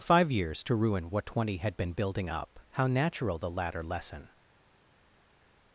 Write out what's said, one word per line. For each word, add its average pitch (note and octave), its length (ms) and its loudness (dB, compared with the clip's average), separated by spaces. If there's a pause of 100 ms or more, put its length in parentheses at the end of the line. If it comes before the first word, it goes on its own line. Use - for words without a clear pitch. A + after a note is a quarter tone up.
Five E3+ 300 6
years F2 320 0
to - 100 0
ruin G2+ 380 2
what - 160 -2
twenty G#2+ 300 0
had G2 200 -2
been F2 160 -2
building G2 340 -2
up! D#2+ 320 -6 (100)
How C3 180 0
natural B2+ 500 0
the F2+ 120 -4
latter F2 340 -4
lesson! E2 460 -6 (1400)